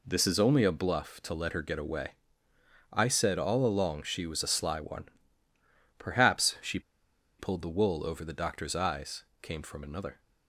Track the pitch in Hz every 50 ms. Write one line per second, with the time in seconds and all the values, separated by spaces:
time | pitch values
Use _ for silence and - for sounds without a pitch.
0 | _ - - 90 - 98 87 92 101 123 147 143 110 95 82 73 92 90 85 76
1 | 73 - - - - - 85 80 82 82 - 90 76 82 82 76 73 76 78 76
2 | 65 - _ _ _ _ _ _ _ _ _ _ _ _ _ - _ _ - 104
3 | 110 127 - - - 101 90 87 73 92 110 131 131 117 98 101 95 85 76 73
4 | 73 - - - 87 82 78 - - - - - - 82 78 78 76 - - -
5 | - - _ _ _ _ _ _ _ _ _ _ _ _ _ _ _ _ _ _
6 | - - - 123 127 113 - - - - - - - - - 92 _ _ _ _
7 | _ _ _ _ _ _ _ _ - - 95 87 87 85 80 95 107 101 85 76
8 | - 78 82 - 82 80 78 - 85 80 - - 82 73 - 82 92 90 76 71
9 | 71 - - - _ _ _ _ - - 82 78 76 - - 78 71 71 73 90
10 | 101 - - _ _ _ _ _ _